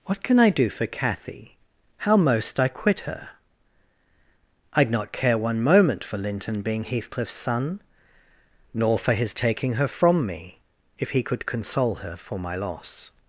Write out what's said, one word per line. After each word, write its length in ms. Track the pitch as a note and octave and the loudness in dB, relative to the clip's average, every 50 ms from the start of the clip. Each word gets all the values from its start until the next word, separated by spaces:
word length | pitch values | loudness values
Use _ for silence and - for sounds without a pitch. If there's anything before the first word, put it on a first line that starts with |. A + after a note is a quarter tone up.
| _ | _
What 180 | - G3 - - | -4 -6 -4 2
can 160 | - B3 B3 | 4 6 6
I 100 | A#3 G#3+ | 8 6
do 200 | - - B2+ G#2 | 6 4 0 0
for 180 | - - A#2 | 0 -4 -6
Cathy? 680 | - - - - A#2+ G2 - - - E2+ - A2+ - _ _ _ _ _ _ _ _ _ | -4 -4 -2 -2 -2 -2 -2 -8 -14 -14 -14 -18 -20 _ _ _ _ _ _ _ _ _
How 200 | _ - G#3 G#3+ | _ 2 4 4
most 420 | G#3 E3+ C#3+ A#2+ A2+ - - - - | 6 6 4 2 2 0 -2 0 0
I 80 | C3 | 0
quit 340 | C3 - - - G#3 F#3+ - | 0 0 0 0 0 0 0
her? 280 | - - E2 - - - - _ _ _ _ _ _ _ _ _ _ _ _ _ _ _ _ _ _ _ _ _ _ _ _ _ _ _ - | -4 -10 -10 -10 -12 -18 -20 _ _ _ _ _ _ _ _ _ _ _ _ _ _ _ _ _ _ _ _ _ _ _ _ _ _ _ 2
I'd 160 | D3+ C#3+ A2 | 2 2 2
not 220 | A#2 A2 G#2 - | 2 -2 -2 -4
care 260 | - - - B2 A#2 | -6 0 2 2 2
one 240 | A2 A2 A2+ A2+ A2+ | 2 0 -2 -2 0
moment 420 | A2+ C#3 E3+ F3+ F3+ D3+ G#2+ - - | 2 6 6 6 6 4 2 -2 -6
for 140 | - - | -8 -6
Linton 440 | G2+ G2 G#2 G2+ G2 - - A2 G#2 | -4 -4 -4 -4 -6 -6 -4 -6 -4
being 220 | G2+ A2+ A2 A2 A2 | -2 -2 -4 -4 -4
Heathcliff's 500 | - B2+ A#2 G#2 - - B2 A#2 - - | -4 -4 -6 -4 -6 -6 -6 -4 -4 -4
son; 480 | - - C3 A#2+ A#2+ C3 D3+ F#3 G#3 _ _ _ _ _ _ _ _ _ _ _ _ _ _ _ _ _ _ | -4 -2 -2 -2 -2 -2 -4 -6 -8 _ _ _ _ _ _ _ _ _ _ _ _ _ _ _ _ _ _
nor 260 | - A2+ A2+ A2 A2+ | -2 0 2 2 2
for 160 | G#2 - - A#2 | 2 2 0 0
his 200 | G2 A#2 G#2+ - | 2 0 -2 -2
taking 400 | - - A#2 A2 - - C3 A#2+ | 0 0 0 0 0 -2 -2 0
her 140 | A#2 C#3+ | 0 -2
from 380 | B2+ - - F3 E3+ F3+ F3 C3 | -4 0 4 4 4 4 4 0
me, 340 | G2 F2 D#2+ E2+ F2+ - _ _ _ _ _ _ _ _ | -2 -6 -8 -12 -16 -20 _ _ _ _ _ _ _ _
if 120 | - C3 - | -8 -6 -2
he 100 | - C3 | 0 -2
could 240 | A#2+ - C3 A2 - | 0 0 -4 -4 -4
console 500 | - - A#2 G#2 - - C#3 B2+ A#2+ G2+ | -6 -6 -6 -4 -4 -2 0 0 0 -2
her 200 | - - F2+ E2+ | -4 -8 -12 -12
for 240 | - - - A2 F#2+ | -12 -10 -8 -8 -6
my 160 | F2+ F2 F2+ | -4 -4 -4
loss. 560 | F#2 G2+ F#2+ E2 - - - - - - - _ _ _ | -4 -4 -6 -6 -8 -10 -12 -12 -12 -14 -14 _ _ _